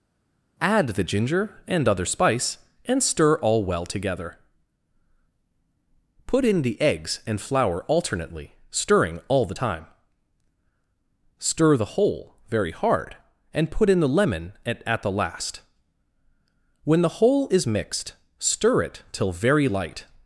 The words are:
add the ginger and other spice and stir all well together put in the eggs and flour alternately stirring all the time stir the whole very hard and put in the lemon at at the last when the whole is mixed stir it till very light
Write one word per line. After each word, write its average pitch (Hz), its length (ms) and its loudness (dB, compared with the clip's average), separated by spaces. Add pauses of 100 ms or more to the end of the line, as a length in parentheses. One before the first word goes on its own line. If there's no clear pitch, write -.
(600)
add 185 300 2
the 95 140 0
ginger 139 640 -2
and 147 200 0
other 90 180 2
spice - 520 -2 (280)
and 254 180 0
stir 156 360 4
all 110 240 2
well 90 220 -2
together 92 540 -6 (1900)
put 262 180 2
in 196 180 2
the 123 200 -2
eggs 87 440 -2
and 107 140 -4
flour 120 440 -2
alternately 85 720 -4 (160)
stirring 98 580 0
all 135 180 2
the 90 80 -8
time 90 340 -6 (1500)
stir 156 380 2
the 110 180 -2
whole 160 420 -2 (120)
very 98 240 -2
hard - 460 -2 (360)
and 156 180 -2
put 208 180 2
in 185 100 4
the 151 80 2
lemon 127 460 0 (100)
at 120 220 -6
at 113 160 -2
the 101 100 -2
last - 500 -6 (1200)
when 160 160 4
the 165 160 0
whole 269 320 2
is 185 180 2
mixed - 480 -4 (240)
stir 214 440 0
it - 200 -8 (100)
till 95 200 -2
very 131 360 2
light 95 400 -4 (200)